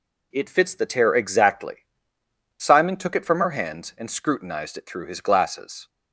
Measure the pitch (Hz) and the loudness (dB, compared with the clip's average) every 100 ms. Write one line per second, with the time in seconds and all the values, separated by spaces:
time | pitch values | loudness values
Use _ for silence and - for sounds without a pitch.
0 | _ _ _ 135 143 - 180 - 113 127 | _ _ _ -8 -2 0 0 0 -4 2
1 | 113 120 95 95 101 - 76 - _ _ | 4 4 0 4 4 4 -12 -14 _ _
2 | _ _ _ _ _ _ - 147 175 190 | _ _ _ _ _ _ 4 4 4 -4
3 | 180 196 - 170 185 143 87 85 - - | -6 -6 -2 -2 -2 -4 -8 -10 -16 -14
4 | 113 - - 139 90 78 76 - - 92 | -12 -6 -4 -4 -6 -10 -10 -14 -12 -12
5 | 80 90 - 98 82 - - - - _ | -12 -8 0 2 2 -6 -16 -20 -20 _
6 | _ | _